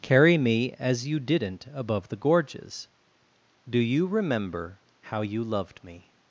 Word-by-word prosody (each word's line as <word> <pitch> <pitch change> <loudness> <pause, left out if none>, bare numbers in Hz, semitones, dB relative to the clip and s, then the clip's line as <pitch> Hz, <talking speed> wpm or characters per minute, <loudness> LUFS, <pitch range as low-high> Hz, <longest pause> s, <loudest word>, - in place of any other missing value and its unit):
Carry 155 +6 +7
me 120 -2 +1
as 125 0 -1
you 155 +1 -1
didn't 125 - -2
above 110 -8 -4
the - - -6
gorges. 150 - 0 0.8
Do 120 0 +1
you 130 +10 +2
remember? 100 - -3 0.3
how 110 -1 -5
you 105 +2 -3
loved 105 -5 -6
me!" 85 -7 -20
120 Hz, 145 wpm, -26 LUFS, 100-145 Hz, 0.8 s, Carry